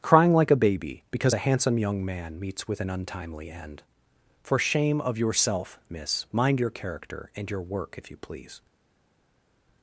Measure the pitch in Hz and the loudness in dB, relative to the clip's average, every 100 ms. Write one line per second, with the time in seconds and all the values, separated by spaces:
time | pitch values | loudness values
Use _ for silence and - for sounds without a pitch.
0 | - 160 170 165 156 135 110 95 73 65 | 8 8 8 6 6 6 4 2 -6 -12
1 | _ - 127 107 139 131 131 117 104 101 | _ 0 2 2 2 2 2 2 0 -2
2 | 95 90 82 80 98 - - 104 95 92 | -4 -6 -8 -8 -8 -8 -8 -4 -4 -4
3 | 92 95 85 78 80 87 76 76 _ _ | -6 -8 -10 -10 -12 -12 -14 -16 _ _
4 | _ _ _ _ - 131 - 151 147 151 | _ _ _ _ -2 0 2 2 2 2
5 | 127 113 113 104 - 95 - - _ 82 | -2 0 0 2 0 -2 -4 -16 _ -10
6 | 71 - - 110 131 135 120 - 95 78 | -6 -6 -2 2 2 2 0 -4 -8 -8
7 | - 78 - - 101 98 87 98 82 - | -10 -12 -12 -10 -6 -6 -4 -6 -6 -12
8 | - - - 73 64 - _ _ _ _ | -16 -16 -12 -12 -12 -20 _ _ _ _
9 | _ _ _ _ _ _ _ _ | _ _ _ _ _ _ _ _